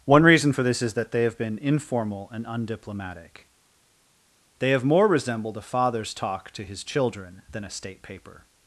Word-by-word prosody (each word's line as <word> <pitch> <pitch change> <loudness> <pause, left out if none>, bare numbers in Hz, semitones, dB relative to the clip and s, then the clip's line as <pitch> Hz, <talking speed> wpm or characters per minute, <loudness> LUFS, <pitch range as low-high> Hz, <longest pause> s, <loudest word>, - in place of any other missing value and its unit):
One 145 +3 +8
reason 160 -3 +8
for 130 -1 0
this 125 0 0
is 115 -4 -2
that 115 -1 -4
they 120 -1 +1
have 115 -1 -1
been 110 -2 -5
informal 120 -9 -3
and 115 +1 -9
undiplomatic. 105 -7 -10 1.1
They 130 +1 +1
have 135 -1 +2
more 180 +10 +6
resembled 115 - -1
a - - -10
father's 125 -3 -2
talk 95 0 -7
to 110 - -10
his 100 -1 -11
children 100 -9 -4
than 110 -2 -10
a 95 - -14
state 95 0 -11
paper. 95 -3 -18
115 Hz, 180 wpm, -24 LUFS, 100-130 Hz, 1.1 s, One